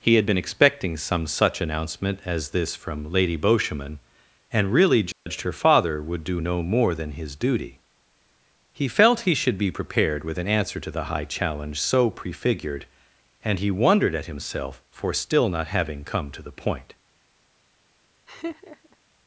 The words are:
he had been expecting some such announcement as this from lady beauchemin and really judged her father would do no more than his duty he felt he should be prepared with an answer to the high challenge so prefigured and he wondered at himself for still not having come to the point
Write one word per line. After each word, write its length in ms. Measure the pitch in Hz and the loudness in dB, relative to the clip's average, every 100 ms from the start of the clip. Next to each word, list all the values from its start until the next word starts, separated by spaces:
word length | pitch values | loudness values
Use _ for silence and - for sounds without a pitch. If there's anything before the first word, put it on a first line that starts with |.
he 140 | - | 6
had 120 | 113 104 | 6 6
been 120 | 92 | 0
expecting 580 | - - 143 - 92 80 | -2 4 4 4 -4 -4
some 320 | - 87 78 | -2 0 0
such 320 | - 101 - | 2 2 2
announcement 640 | 82 78 80 - 98 98 | -2 -2 -4 -4 -4 -4
as 280 | 92 85 73 | -4 -4 -2
this 220 | 90 82 | -2 -2
from 380 | - - 78 76 | -6 -8 -8 -2
lady 260 | 92 90 82 | 0 2 2
beauchemin 640 | 98 113 - 73 71 76 _ _ _ _ _ | 2 2 0 -6 -8 -12 _ _ _ _ _
and 220 | 113 98 | 0 2
really 320 | 123 185 123 | 4 4 4
judged 380 | 90 - - - | 2 -8 -10 -6
her 100 | 90 | -6
father 500 | - 160 143 87 78 | 2 6 6 4 -4
would 220 | 76 85 | -4 -4
do 160 | 80 87 | -2 -2
no 240 | 85 87 | 0 0
more 320 | 85 117 107 | 2 2 2
than 200 | 82 76 | 0 -4
his 220 | 73 78 | -6 -10
duty 460 | 73 127 117 64 - _ _ _ _ _ _ _ _ _ | -4 -2 -2 -4 -14 _ _ _ _ _ _ _ _ _
he 160 | - 135 | -6 -2
felt 340 | - 226 240 | 4 4 4
he 120 | - | 0
should 240 | 151 - 95 | 0 0 0
be 140 | 98 | -2
prepared 560 | - 87 - 87 76 | -2 -2 0 2 0
with 120 | 78 80 | -4 -4
an 120 | 90 | 0
answer 320 | 107 98 - | 0 0 -6
to 100 | 78 | -6
the 140 | 78 | -6
high 180 | 78 80 | -4 -4
challenge 580 | 73 - 87 76 76 76 | -6 -4 -4 -2 -6 -6
so 300 | - 131 120 | 0 2 2
prefigured 760 | - 92 87 123 92 78 71 - _ _ _ _ _ | 0 -10 -4 -2 -2 -4 -8 -10 _ _ _ _ _
and 160 | 110 95 | -4 -2
he 100 | 101 | 0
wondered 460 | 95 131 208 110 80 | 2 4 4 2 -2
at 100 | - | -6
himself 560 | 73 - 73 67 - _ | -10 -8 -6 -6 -10 _
for 220 | - 95 | -6 -4
still 360 | 78 - 151 113 | -4 0 2 2
not 200 | 85 78 | 0 -2
having 340 | 101 73 73 | -2 -2 -6
come 300 | 71 76 73 | -6 -6 -6
to 100 | 73 | -12
the 100 | 73 | -16
point 420 | - - 73 - - _ _ _ _ _ _ _ _ _ _ _ _ _ - 339 - 370 - _ _ _ _ | -6 -4 -4 -10 -20 _ _ _ _ _ _ _ _ _ _ _ _ _ -10 -10 -10 -18 -20 _ _ _ _